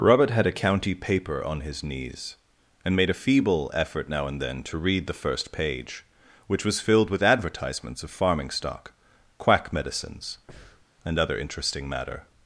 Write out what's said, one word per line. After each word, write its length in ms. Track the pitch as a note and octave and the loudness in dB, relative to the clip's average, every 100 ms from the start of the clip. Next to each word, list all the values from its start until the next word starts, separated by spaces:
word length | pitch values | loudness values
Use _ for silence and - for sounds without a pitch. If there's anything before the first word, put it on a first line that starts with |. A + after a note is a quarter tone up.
Robert 300 | G2+ B2+ C#3+ | 8 6 6
had 160 | A2+ F#2 | 4 2
a 40 | |
county 440 | - G2 G2 G2+ | 2 0 2 0
paper 480 | F2+ - F#2+ - C#2+ | -4 0 0 0 -6
on 180 | C#2 D2+ | -4 -6
his 220 | D2 C#2+ | -6 -8
knees, 520 | D2+ C2+ B1 - - - _ _ _ _ | -8 -8 -8 -10 -14 -16 _ _ _ _
and 120 | F2+ | 0
made 160 | F#2+ F#2 | 4 4
a 120 | F#2 | 2
feeble 480 | - C3+ G#2+ E2+ C#2 | 4 4 4 2 0
effort 340 | - D#2 D#2 C#2 | -2 -2 -4 -4
now 200 | D2+ C#2 | -4 -4
and 140 | C#2 | -4
then 220 | C2 C2 | -6 -6
to 140 | - E2 | -8 -2
read 300 | F2+ F#2+ D2+ | 0 0 -2
the 120 | - | -4
first 320 | D#2 B1+ - | -4 -4 -6
page, 540 | - D#2 B1+ A#1 - _ _ _ - - | -4 -4 -4 -10 -16 _ _ _ -20 -4
which 160 | G2 | 0
was 160 | G#2 G2 | 0 0
filled 300 | - A2 G#2+ | 4 4 4
with 120 | F#2+ | 4
advertisements 800 | G2 B2+ E2+ - C2 C2 A#1+ B1+ | 4 4 2 -6 -6 -6 -10 -12
of 100 | D#2+ | -12
farming 400 | - F#2 D#2+ C2+ | 0 2 2 -2
stock, 420 | - C#2+ A#1+ - _ _ _ _ _ | -6 -6 -8 -14 _ _ _ _ _
quack 340 | - G2+ - | 4 4 4
medicines, 640 | E2 C2 - - - - - - - - - _ _ E2 | -4 -4 -6 -10 -12 -14 -16 -18 -20 -20 -20 _ _ -2
and 120 | D#2+ | 0
other 200 | D#2+ A#1 | 2 0
interesting 500 | D2 - - C#2+ C#2 | -4 -6 -6 -6 -6
matter. 400 | C2 B1+ C2+ - _ | -6 -6 -10 -14 _